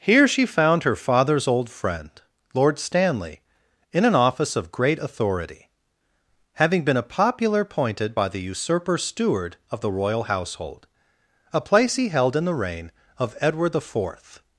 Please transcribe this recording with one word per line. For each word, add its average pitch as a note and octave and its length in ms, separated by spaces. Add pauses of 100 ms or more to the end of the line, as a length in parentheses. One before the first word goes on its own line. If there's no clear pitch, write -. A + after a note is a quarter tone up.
Here C4 240
she B3 200
found D#3+ 340
her A#2 140
father's C3+ 520
old B2 220
friend, E2 400 (460)
lord D3 240
Stanley, D3 640 (500)
in E3+ 120
an A#3 120
office B2+ 400
of F#2+ 160
great C#3+ 260
authority, F2+ 720 (840)
having E3 300
been C3+ 140
a A#2+ 60
popular G#3+ 580
appointed A2+ 540
by G2 160
the G2 100
usurper E3 580
steward A#2 600 (140)
of A2+ 100
the A2 100
royal G2+ 320
household, F2+ 640 (640)
a D#3+ 80
place A3+ 380
he B3 140
held C3 260
in D#3+ 100
the F3+ 80
reign E2+ 380 (260)
of A#2+ 240
Edward D#3+ 320
the D#3 80
Fourth.' - 600 (180)